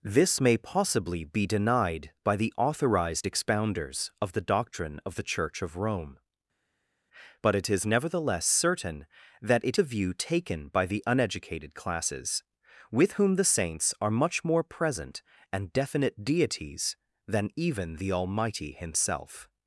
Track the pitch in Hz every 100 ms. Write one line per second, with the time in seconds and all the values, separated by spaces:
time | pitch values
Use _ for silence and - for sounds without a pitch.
0 | 104 110 180 - 131 113 - 185 196 113
1 | 85 87 78 110 98 107 107 123 92 82
2 | 73 _ - 101 113 - 131 151 135 95
3 | 85 82 98 - - 107 110 87 69 71
4 | - _ 101 107 87 101 120 - 80 73
5 | 95 - - - 80 - 87 85 107 101
6 | 76 65 _ _ _ _ _ _ _ _
7 | _ - - _ 110 101 92 98 107 117
8 | 160 175 147 87 - - 170 180 90 76
9 | 69 - - - 107 120 120 127 156 113
10 | 92 90 - 170 175 82 73 95 92 104
11 | - 127 113 90 - 80 73 - 92 82
12 | - 69 62 - _ _ _ - - 113
13 | 185 - 196 190 190 - 87 80 - -
14 | 104 113 160 - 165 165 151 - 160 101
15 | 69 - _ - _ 95 98 127 139 147
16 | 135 - 104 170 135 - 76 69 - -
17 | _ _ - 104 104 - 170 113 85 80
18 | 95 92 92 104 113 - 76 - 85 78
19 | - 78 - - - _